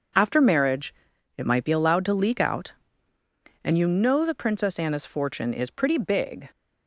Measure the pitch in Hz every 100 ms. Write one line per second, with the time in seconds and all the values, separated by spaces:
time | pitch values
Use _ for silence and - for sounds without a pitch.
0 | _ 190 208 311 254 156 139 135 - _
1 | _ _ _ - 120 123 135 160 160 175
2 | 185 202 202 247 139 104 - - _ _
3 | _ _ _ _ _ _ 160 165 175 180
4 | 240 277 330 302 226 214 202 180 160 147
5 | - 151 143 - 120 117 123 - - 320
6 | 185 202 - - 143 _ _ _